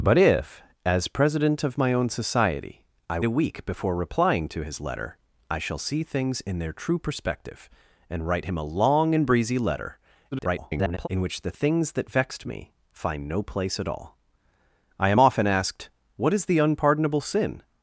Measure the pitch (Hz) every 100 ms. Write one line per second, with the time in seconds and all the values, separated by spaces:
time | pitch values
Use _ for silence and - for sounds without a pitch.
0 | 78 139 185 80 - - - _ 90 92
1 | - - 147 151 151 151 143 127 127 123
2 | 123 - 117 127 104 71 50 - _ _
3 | - 85 117 123 139 - - 95 98 87
4 | 87 - 180 110 76 82 76 71 73 58
5 | 57 - _ _ _ 160 - 151 - 151
6 | 160 139 131 127 - 90 82 - - 170
7 | - - - 76 - - - - _ _
8 | _ 85 80 87 90 85 76 85 117 151
9 | 160 160 139 120 113 127 107 69 50 -
10 | _ _ _ 135 90 90 - 76 95 90
11 | - 92 90 - 92 - 147 165 156 -
12 | - 135 131 - 120 107 - _ _ -
13 | 90 76 71 87 104 101 95 - 87 73
14 | - _ _ _ _ _ _ _ _ -
15 | 98 104 131 - 104 95 92 - - _
16 | _ - 131 202 - 165 151 147 147 151
17 | 156 151 - 202 190 - _ _